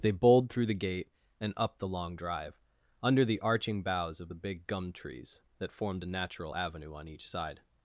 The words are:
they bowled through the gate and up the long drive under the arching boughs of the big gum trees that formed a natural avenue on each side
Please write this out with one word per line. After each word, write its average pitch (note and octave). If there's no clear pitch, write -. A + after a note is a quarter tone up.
they G#2+
bowled B2
through A#2+
the A2
gate F#2
and G#2+
up A2+
the G2
long F2
drive D#2+
under C3+
the A2
arching G#2+
boughs F2
of F2
the F2
big F2
gum F#2
trees -
that -
formed F#2
a F2
natural F2+
avenue D#2
on D2+
each D#2
side D#2+